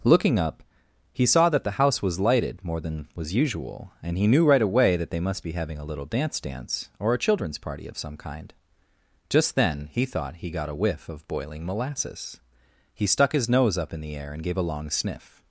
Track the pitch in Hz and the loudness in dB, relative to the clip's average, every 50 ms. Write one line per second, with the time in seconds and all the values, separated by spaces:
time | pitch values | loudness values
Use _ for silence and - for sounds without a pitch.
0 | - 117 156 175 - 185 131 98 82 78 - _ - _ _ _ _ _ _ _ | 8 8 6 6 6 4 2 4 2 0 -2 _ -20 _ _ _ _ _ _ _
1 | _ _ _ - 127 120 - 170 165 170 156 131 - 104 98 - 139 143 135 - | _ _ _ 0 2 4 6 6 6 6 4 2 0 -2 0 2 2 2 2 2
2 | - 95 85 90 98 110 131 123 85 64 - 87 90 85 82 82 78 82 80 78 | 0 -2 0 2 2 2 4 2 2 -2 -6 -6 -6 -4 -4 -4 -4 -4 -6 -6
3 | 73 - _ 87 82 76 87 113 151 135 - 82 67 57 50 50 - - _ _ | -8 -10 _ -8 -6 -2 0 0 0 0 -2 -6 -8 -8 -10 -12 -14 -16 _ _
4 | - 85 87 92 101 107 120 156 170 151 143 127 113 95 98 123 123 98 90 82 | -6 -4 0 2 4 4 6 6 6 6 6 6 4 4 4 6 6 6 4 2
5 | 85 - - 85 87 95 95 - - 85 82 87 82 78 78 76 73 76 78 73 | 0 -2 -2 -2 -2 -2 -2 -4 -6 -6 -4 -4 -4 -4 -6 -8 -6 -6 -6 -8
6 | 71 76 107 123 151 151 - - - 71 65 64 60 - - - - - _ _ | -6 -4 -2 -2 -2 -2 -4 -6 -6 -6 -8 -8 -8 -8 -8 -8 -8 -14 _ _
7 | 98 113 123 123 - - 214 170 110 80 76 - - 78 71 73 76 76 - - | 0 0 0 0 2 0 0 0 -2 -6 -6 -8 -8 -8 -8 -8 -10 -12 -10 -10
8 | - 76 76 - - 78 71 78 82 - - _ _ _ _ _ _ _ _ _ | -10 -10 -12 -10 -10 -10 -10 -10 -12 -16 -18 _ _ _ _ _ _ _ _ _
9 | _ _ _ _ _ _ - 151 160 - - - 120 85 76 71 73 73 - 120 | _ _ _ _ _ _ 2 2 2 4 2 2 2 2 0 -2 -8 -4 -2 -2
10 | 131 - - 85 69 67 82 82 87 85 80 82 76 73 76 76 98 107 82 - | -2 0 -2 -4 -4 -4 -8 -8 -8 -6 -4 -4 -4 -4 -2 0 0 0 0 -2
11 | - - - 76 _ - 80 73 67 76 76 78 82 90 98 107 123 143 143 - | -8 -12 -12 -12 _ -6 -4 -4 -4 -6 -8 -8 -6 -6 -4 -4 -4 -6 -6 -6
12 | - - - - - - - - _ _ _ _ _ _ _ _ _ _ _ - | -6 -6 -8 -10 -14 -14 -14 -18 _ _ _ _ _ _ _ _ _ _ _ -4
13 | 104 95 - - 143 135 - 143 117 117 123 131 131 110 87 92 101 - - 80 | 0 0 4 2 2 2 2 -2 0 2 4 4 4 2 2 0 -4 -4 -6 -8
14 | 78 76 76 71 71 73 73 78 80 87 85 92 87 85 76 76 76 76 - - | -6 -6 -6 -8 -8 -8 -8 -4 -4 -2 0 0 0 -2 -2 -4 -4 -4 -4 -4
15 | - 101 76 - - - _ _ _ _ | -4 -4 -6 -8 -14 -20 _ _ _ _